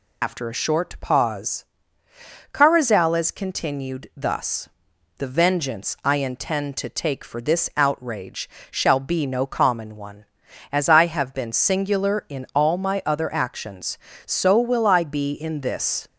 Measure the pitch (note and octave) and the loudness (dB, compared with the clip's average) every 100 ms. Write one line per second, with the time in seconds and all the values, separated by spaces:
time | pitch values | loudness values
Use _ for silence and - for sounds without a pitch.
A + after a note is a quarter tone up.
0 | _ _ A#2 - A#2 A#2 - D#3 F3+ - | _ _ -6 -4 -6 -4 0 0 -2 -10
1 | - D3 A#2 G#2 G#2 - _ _ _ _ | 2 2 2 -2 -8 -10 _ _ _ _
2 | _ - - - - - D4+ E4 C4+ G3+ | _ -20 -20 -20 -18 6 6 6 4 4
3 | E3 E3 E3 - F#3+ - D#3 C#3+ C3+ C3 | 4 0 -2 -4 -6 -4 -4 -4 -6 -8
4 | C3+ - C3 D#2+ - - - _ _ _ | -12 -4 -4 -2 -4 -8 -10 _ _ _
5 | _ _ C3 C3+ F3 F#3 C#3 G#2+ - - | _ _ -4 2 2 2 -2 -6 -8 -4
6 | C#3 C#3+ C3+ B2+ - D3+ C#3+ C3+ B2 - | 0 0 -2 -6 -4 -4 -4 -6 -8 -4
7 | D#3+ C#3 - A#2+ A#2+ D#3+ - - C#3+ - | -4 -4 -8 -6 0 0 0 0 0 0
8 | B2+ G#2+ G2 G2 - - - - - C3+ | -6 -8 -8 -12 -12 -14 -12 0 4 4
9 | C#3 E3+ C#3 B2+ C3 - C#3 A#2 A2 G#2+ | 2 0 0 -2 -2 2 2 2 -8 -12
10 | G#2 G2+ - _ _ - - D3 C#3+ D#3+ | -14 -14 -20 _ _ -20 -4 -2 6 6
11 | E3+ D#3+ C3 C3 A#2 - - F#3+ G3 G3+ | 6 0 -4 -4 -4 -2 0 0 0 0
12 | G3 G#3 _ C3+ B2+ D3 D3+ F3+ F#3+ G3 | 0 -2 _ -10 -2 0 2 0 -2 -2
13 | D3+ D3+ D#3+ D#3+ B2+ - G#2+ F#2+ - - | -2 -2 -2 -2 -4 -4 -10 -10 -10 -12
14 | - - - - F#3 G#3+ A#3+ A#3+ A3 F3+ | -18 -20 -8 0 4 4 4 2 4 4
15 | D#3+ C#3+ C#3+ C#3+ D#3+ D#3 C3 F#2+ - - | 2 -2 -2 -2 -4 -4 -4 -4 -4 -6
16 | - | -8